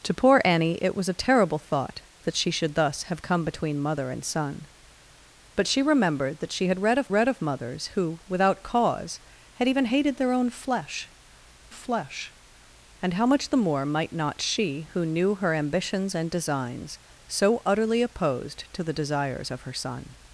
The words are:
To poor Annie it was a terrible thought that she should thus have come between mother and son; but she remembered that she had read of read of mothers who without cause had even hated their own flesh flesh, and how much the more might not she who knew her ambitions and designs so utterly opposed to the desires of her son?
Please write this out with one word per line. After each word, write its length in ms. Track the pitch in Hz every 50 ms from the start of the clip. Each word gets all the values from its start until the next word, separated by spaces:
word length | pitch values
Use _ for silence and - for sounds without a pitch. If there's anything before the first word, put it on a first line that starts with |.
| -
To 120 | - 175
poor 260 | - - 262 269 269 -
Annie 360 | 180 170 165 160 165 170 -
it 140 | - 185 -
was 120 | 208 180
a 60 | 185 180
terrible 460 | - - - 262 247 202 156 156 151
thought 420 | - - 156 139 123 - - - - - - - -
that 120 | 170 -
she 140 | - - 180
should 240 | 165 - 170 151 147
thus 300 | 165 156 139 139 - -
have 180 | - 185 -
come 240 | - - 180 170 160
between 340 | - - - - 156 147 143
mother 300 | 143 147 156 147 131 127
and 160 | 131 - 139
son; 400 | - - 160 151 139 147 - 151 - - - - - - - - - - - - - - - - - -
but 120 | - 190
she 160 | - - 269 277
remembered 560 | 302 302 269 208 170 151 135 139 135 156 -
that 120 | - 165
she 140 | - - 190
had 160 | 180 185 185
read 160 | 196 214 240
of 140 | 277 269 -
read 160 | 190 208 233
of 140 | 262 247 -
mothers 460 | 165 151 135 123 127 117 131 156 - - -
who 260 | 202 180 160 165 165 - -
without 340 | 185 180 190 196 190 - -
cause 560 | - - 240 233 175 127 - - 170 - - - - - - - - -
had 120 | - 247
even 200 | 262 262 277 269
hated 340 | 214 247 285 277 294 262 -
their 140 | 262 247
own 180 | 254 254 247 240
flesh 600 | - - - - 247 214 143 - - - - - - - - - - - - - - - - -
flesh, 640 | - - - - 240 214 151 135 - - - - - - - - - - - - - - - - - -
and 120 | - 185 175
how 120 | 185 233
much 260 | 247 277 277 - -
the 120 | - 269 214
more 220 | 170 147 139 135
might 260 | 147 147 156 165 -
not 300 | - 165 156 143 - -
she 480 | - - - - 220 165 135 151 160 -
who 140 | - 180 170
knew 300 | 160 160 165 180 196 208
her 180 | 190 196 170 160
ambitions 600 | 156 147 147 165 185 - - - 190 190 196 -
and 160 | 165 165 165
designs 680 | 180 175 160 - 143 135 127 120 127 - - 147 - - - - - - -
so 360 | - - - 202 202 233 - -
utterly 360 | - 202 208 226 220 226 233
opposed 640 | 240 240 - - 185 147 131 123 - - - - - - -
to 100 | - 170
the 100 | 160 147
desires 560 | 156 151 139 147 143 143 139 123 - - -
of 120 | 127 131
her 120 | - 127 127
son? 420 | - - 131 123 127 - - - - - -